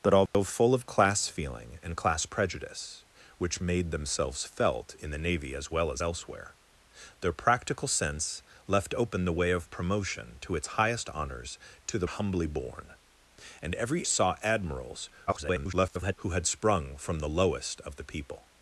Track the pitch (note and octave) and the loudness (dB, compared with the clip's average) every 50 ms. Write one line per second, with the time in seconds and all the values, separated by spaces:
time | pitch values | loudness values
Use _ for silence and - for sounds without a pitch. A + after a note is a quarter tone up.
0 | - G#2 F#2+ G2 G2 - - G2+ G2 - - - A#2 A#2+ C3 B2 B2+ - - - | 6 8 8 8 8 6 4 2 2 2 2 4 6 6 6 4 0 0 4 6
1 | G2+ G2 G2+ - - - - - D#2 C2+ A#1+ A1+ A1+ A#1 B1+ - - E2+ E2+ - | 6 6 6 2 -2 -2 -4 -4 -6 -6 -6 -8 -12 -14 -16 -10 -8 -6 -6 0
2 | - F2+ D#2 D#2 - - - - G2+ F2+ - D#2+ - - - - - - - - | 2 2 2 2 -2 -2 0 0 0 0 0 -6 -8 -10 -10 -12 -14 -14 -16 -18
3 | - _ _ - - - - - F2+ E2+ - - F2+ F2 F2+ F2+ F2 E2 D#2+ D2+ | -20 _ _ -20 -20 -20 -4 -2 -2 -2 0 -2 0 0 2 2 0 0 -2 -4
4 | D2 D2 - - D2 C2 C2+ - - - - - A#2+ F2 B1 A1+ - - - - | -2 -2 0 0 0 -2 -2 -6 -8 -8 -2 2 2 2 2 0 -6 -10 -14 -12
5 | - D2+ D2 D2+ D#2+ F2 F2 E2 C#2+ C2 C2 C#2 C#2 - D#2+ E2 E2 D2+ - B1 | -8 -8 -6 -2 0 0 0 0 -2 -6 -8 -8 -6 -2 0 0 0 0 0 -2
6 | E2+ E2+ E2+ - - - - - - - - _ _ _ _ _ _ _ - - | -2 -2 -2 -4 -8 -12 -12 -12 -14 -16 -18 _ _ _ _ _ _ _ -20 -20
7 | - - - - - F2+ E2 - - - B2 - - - C#3+ - - C3+ - - | -20 -20 -12 -2 -2 -2 -2 4 4 4 4 4 2 -4 -4 -4 -2 -2 0 0
8 | - D2+ D2 D2+ - - - - - - - - - - F#2+ G2 - - - - | 0 -2 -2 -4 -4 -6 -6 -10 -14 -18 -20 -18 -2 2 2 2 2 0 0 0
9 | A#2+ A2+ - F#2 F2+ F2+ E2 E2 F2+ F2 F2+ F2 E2 - - - F2 F2+ G2+ G#2 | 0 0 2 0 0 2 2 2 2 2 2 0 0 -6 -8 -4 -2 0 0 0
10 | G2 - - - A#1 A#1 A#1 - - - F#2 D2+ - - - - A2 A2+ A#2+ A2+ | 0 -2 -6 -8 -10 -14 -16 -16 -6 -4 -4 -4 -4 -2 0 2 2 2 2 -2
11 | - - - D#2 D2+ C#2 B1+ A#1 A#1+ - - - - - - - _ - - G#2 | -6 -6 -6 -6 -6 -6 -6 -10 -12 -12 -14 -14 -18 -20 -20 -14 _ -4 -2 0
12 | F2 E2 - - G#2 G2 F#2 F2+ E2 D#2 D2+ E2 B1+ A#1+ - - - - - - | 0 0 0 -2 -2 0 2 0 0 0 -2 -4 -6 -6 -10 -12 -16 -16 -20 -20
13 | _ _ _ _ _ _ _ - - - - - - E2 F2 - A#2 A#2 D3+ F3 | _ _ _ _ _ _ _ -20 -20 -20 -16 -10 -6 -6 -2 -2 -2 -2 -2 -2
14 | - - - - G2+ F#2 F2 - - G#2+ A2+ G#2+ F#2+ D#2+ C2+ B1+ B1 A#1 - - | 0 0 2 4 4 2 2 2 0 0 0 0 0 -4 -4 -6 -8 -10 -10 -12
15 | - - - - - - - - - - F#2 F2+ D2 F#2 F2 F2+ F#2 F2+ - F2+ | -14 -16 -16 -4 -2 -2 -2 0 0 0 0 0 0 0 2 2 2 2 2 -2
16 | - G2+ F2+ - - G2 E2 F#2 D#2+ - - - - A2 G#2 E2+ C#2+ C2+ C2+ - | -2 -2 -2 -2 -2 0 0 2 0 0 -2 2 2 4 4 4 0 -4 -10 -10
17 | - - F2 D#2 D2 D2+ D#2 F2+ F#2+ F2+ C2 B1 - - - - - - C#2 - | -4 -4 -2 -2 -2 -2 2 4 4 4 4 0 -4 -8 -10 -8 -10 -12 -10 -10
18 | D2 - - D#2 C#2+ - - - - _ _ _ | -12 -8 -8 -8 -8 -8 -14 -16 -16 _ _ _